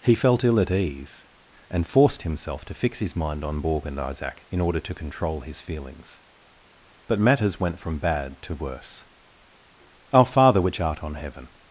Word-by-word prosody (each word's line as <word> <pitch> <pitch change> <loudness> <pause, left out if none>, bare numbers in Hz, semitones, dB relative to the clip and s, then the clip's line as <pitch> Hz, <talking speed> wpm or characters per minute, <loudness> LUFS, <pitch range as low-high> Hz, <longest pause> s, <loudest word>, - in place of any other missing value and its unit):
He 120 - +6
felt 125 0 +3
ill 115 -2 +5
at 95 -2 +1
ease, 75 -8 -3 0.4
and 85 -2 -1
forced 140 +8 +5
himself 80 -3 -5
to - - -10
fix - - -2
his - - -3
mind 75 -3 -4
on 75 0 -4
Borg 75 -1 -2
and 70 -1 -7
Isaac 65 -1 -7
in 90 - -1
order 85 -1 0
to 80 - -7
control 80 -1 -5
his - - -7
feelings. 70 -4 -11 0.9
But 115 -3 +1
matters 105 -4 +4
went 90 -2 -2
from 80 -3 -5
bad 75 -5 -3
to - - -7
worse: 65 -2 -6 1.1
"Our 130 0 +10
Father, 125 -4 +7
which 90 +1 -1
art 80 -2 -2
on 75 -1 -7
Heaven...." 75 -2 -11
85 Hz, 180 wpm, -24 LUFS, 75-100 Hz, 1.1 s, Our